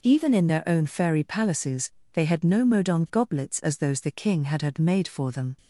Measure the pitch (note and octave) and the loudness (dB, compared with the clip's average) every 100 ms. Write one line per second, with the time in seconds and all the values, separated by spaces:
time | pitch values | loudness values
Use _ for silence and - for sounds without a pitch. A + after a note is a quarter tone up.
0 | A#3+ D4+ D#4 A3 E3 D#3+ - E3 D3+ - | 4 4 4 2 4 2 0 0 0 0
1 | E3+ D#3 D3+ G#3+ A3 D#3 C#3+ C3 - - | 0 0 -2 -2 -2 -2 -4 -6 -6 -12
2 | - - D#3+ E3 E3+ G3+ B3+ G#3+ F#3 E3 | -8 -2 0 2 2 2 2 2 2 0
3 | E3 A3+ A#3+ D3 C3+ - D#3+ D3 D3 C3+ | 0 -2 -2 -4 -4 -4 -4 -2 -2 -2
4 | D3+ - G#3+ F3 C#3 D3+ D3 C#3 E3 F#3+ | -6 -4 -2 -2 -2 -2 -4 0 0 0
5 | F3 - C3 B2+ B2+ C3 | -2 -6 -6 -4 -8 -8